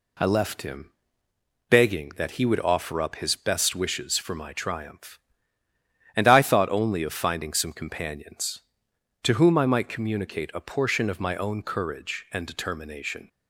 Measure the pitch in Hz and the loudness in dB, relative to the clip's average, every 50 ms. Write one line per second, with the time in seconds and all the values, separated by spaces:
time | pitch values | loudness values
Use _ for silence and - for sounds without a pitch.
0 | _ _ _ - 92 95 104 107 104 - - - - 73 67 69 69 - _ _ | _ _ _ -2 0 2 2 2 0 -2 -6 -10 -10 -10 -10 -12 -14 -18 _ _
1 | _ _ _ _ _ _ _ _ _ _ _ _ _ _ 120 120 120 110 101 80 | _ _ _ _ _ _ _ _ _ _ _ _ _ _ 6 6 6 6 2 -6
2 | 73 71 - - 85 80 - - 127 120 110 - - 87 90 85 - - 82 82 | -8 -10 -6 -6 -6 -4 -2 -2 2 2 2 2 4 2 2 2 0 -4 -4 -4
3 | 80 78 - - 87 76 - _ _ 104 95 90 - - - 90 92 87 - - | -4 -4 -4 -6 -4 -4 -4 _ _ -2 0 0 0 -2 0 -2 -2 -2 -2 -6
4 | - 71 - - - - 92 80 76 73 71 - - 101 87 80 73 73 71 - | -6 -4 -6 -6 -4 -6 -8 -8 -8 -10 -10 -6 -6 -6 -6 -6 -8 -14 -18 -18
5 | - - - _ _ _ _ _ _ _ _ _ _ _ _ _ _ _ _ _ | -20 -20 -20 _ _ _ _ _ _ _ _ _ _ _ _ _ _ _ _ _
6 | _ - _ 110 104 120 123 135 139 - 127 104 95 - 98 104 110 113 101 85 | _ -6 _ 4 8 10 10 10 8 6 4 4 4 4 2 0 2 0 0 0
7 | 78 76 - - - 87 85 82 80 78 78 - - 82 - - 82 80 - - | -2 -4 -4 -2 -2 -2 0 -2 -6 -4 -4 -4 -4 -4 -6 -8 -10 -10 -8 -8
8 | 87 78 76 73 - - - - - - - - _ _ _ _ _ _ _ _ | -8 -8 -8 -10 -14 -18 -10 -8 -8 -8 -8 -12 _ _ _ _ _ _ _ _
9 | _ _ _ _ - - 117 110 165 175 170 156 139 127 127 120 - - - - | _ _ _ _ 0 0 4 6 6 6 6 6 4 4 2 2 0 -4 -6 -4
10 | 110 110 110 104 95 - - - 78 - - 87 _ - - 139 135 - - - | -2 -2 -2 -2 -4 -4 -6 -6 -6 -6 -8 -12 _ -6 -2 -2 -2 0 0 0
11 | 117 104 92 - 98 90 87 85 95 104 104 107 101 - - 107 92 80 71 65 | 0 -2 -2 -2 -2 -4 -2 -2 -4 -4 -4 -6 -6 -6 -4 -4 -4 -4 -6 -8
12 | 64 - - - - _ - 95 87 80 80 - - 92 87 78 78 76 76 71 | -10 -10 -12 -12 -12 _ -8 -8 -6 -6 -10 -8 -6 -6 -6 -8 -10 -12 -12 -10
13 | 69 - - 85 85 - _ _ _ | -10 -10 -10 -10 -14 -18 _ _ _